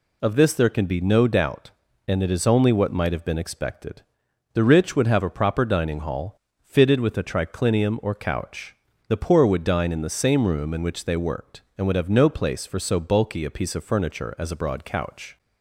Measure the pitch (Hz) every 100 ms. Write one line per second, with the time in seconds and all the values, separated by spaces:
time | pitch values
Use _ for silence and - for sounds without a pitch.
0 | _ _ 113 113 156 - 117 - 92 90
1 | 90 110 123 104 71 - - _ _ _
2 | - 95 92 90 113 120 127 107 98 90
3 | 85 85 85 80 82 - 65 - - -
4 | _ _ _ _ _ - 113 165 185 147
5 | 117 107 90 - 101 117 120 92 80 76
6 | 76 67 92 _ _ _ _ - 131 135
7 | 113 - 90 92 82 - 120 107 104 113
8 | 104 104 - 64 - - - _ _ _
9 | _ 113 - 175 123 90 82 87 85 82
10 | 80 - 131 143 104 76 76 82 85 -
11 | - 85 85 - _ - _ - 95 92
12 | 87 110 151 - 80 64 - 95 - 92
13 | 82 104 110 87 73 - 90 87 - 110
14 | 80 - 57 - 82 85 80 69 - 87
15 | 62 - - - _ _